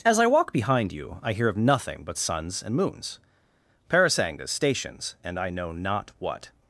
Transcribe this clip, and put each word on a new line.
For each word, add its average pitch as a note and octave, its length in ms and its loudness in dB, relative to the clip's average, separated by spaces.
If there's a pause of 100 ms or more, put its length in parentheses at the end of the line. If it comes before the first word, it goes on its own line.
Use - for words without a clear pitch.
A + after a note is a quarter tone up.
As A3+ 140 6
I A#3 80 6
walk D4+ 260 4
behind A#2+ 400 2
you, D2+ 300 -10
I A#2 120 -2
hear A#2 140 2
of G2 100 2
nothing A2 460 2
but D2+ 140 -8
suns E2 460 -4
and G#2 100 -6
moons, - 460 -4 (680)
parasangas, F2+ 600 2
stations, - 760 -2
and F2 120 -4
I F#2 140 -4
know F2 220 -6
not F#2+ 460 -4
what. D#2 320 -8 (180)